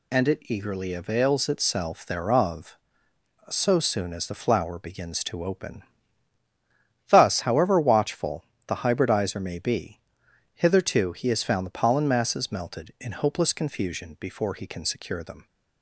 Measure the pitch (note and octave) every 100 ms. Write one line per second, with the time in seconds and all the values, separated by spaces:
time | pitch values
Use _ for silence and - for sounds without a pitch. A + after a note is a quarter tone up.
0 | _ C3 B2+ - - G#2+ G#2 F#2+ F#2 F2+
1 | F2 A2+ C3 C#3 - - - G2 E2 E2+
2 | - F2 F2+ B2+ F#2 D#2+ - - _ _
3 | _ _ _ _ - - - F3+ - A2
4 | F2 E2+ - G2+ - G#2+ E2+ E2+ E2+ F#2
5 | F2 - - F2 F2 F#2+ - - - _
6 | _ _ _ _ _ _ _ _ _ _
7 | _ G3 A2+ - B2+ B2 F3+ F#3+ D3 A2
8 | G#2 - D2+ D2+ _ _ - G2+ B2 B2
9 | B2+ G#2 G2+ G2+ F#2+ F2 B2 A2+ E2+ -
10 | _ _ _ _ _ _ E3+ F#3+ - -
11 | F#2 E2+ B2 A2 - G2 F#2 - A#2 C#3
12 | D3 B2 A2+ C3 - G2 E2+ - F2 _
13 | B2 G2+ D3 - E3 - D#3 - F#2+ D#2+
14 | E2 D2+ F#2+ - G#2 - F#2+ F#2+ D#2+ -
15 | - F2+ D#2+ - _ _ _ _